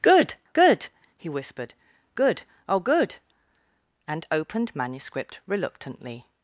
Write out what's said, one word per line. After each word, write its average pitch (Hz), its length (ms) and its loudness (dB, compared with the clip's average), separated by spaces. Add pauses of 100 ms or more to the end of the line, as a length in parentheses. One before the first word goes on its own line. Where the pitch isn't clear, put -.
"Good! 330 320 6 (200)
good!" 320 340 4 (300)
he 170 100 -12
whispered. 135 460 -8 (420)
"Good, 254 280 0 (240)
oh 190 120 0
good!" 254 380 0 (880)
and 156 240 -6
opened 214 420 -2
manuscript 131 720 -8
reluctantly. 131 840 -10 (140)